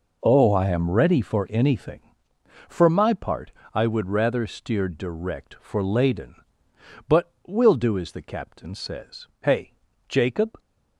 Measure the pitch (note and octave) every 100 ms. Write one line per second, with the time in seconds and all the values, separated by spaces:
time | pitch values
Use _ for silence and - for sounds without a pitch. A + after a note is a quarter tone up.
0 | _ _ - C#3 A#2 G2 G2 E2+ E2+ G2
1 | E3+ E3 G#2+ G#2+ F#2+ A2 C#3 B2 - E2+
2 | _ _ _ _ _ - - - E3+ E3+
3 | A3 A3 - C2+ - _ - G#2 A2+ A2
4 | F#2+ G#2 A2+ A#2+ A2 - - G#2+ F#2+ D#2+
5 | F#2 E2 F2+ D#2 _ - - G#2+ F#2+ G#2+
6 | C3+ F#2+ C2+ - _ _ _ _ - -
7 | - D#3 - _ - G#3 A#3+ C#3 A#2 G2+
8 | E2+ F#2 - F2 C#2 - F2+ F#2+ - C#2+
9 | - - - _ - B2 G2 _ _ _
10 | _ C3+ B2 - A3 - _ _ _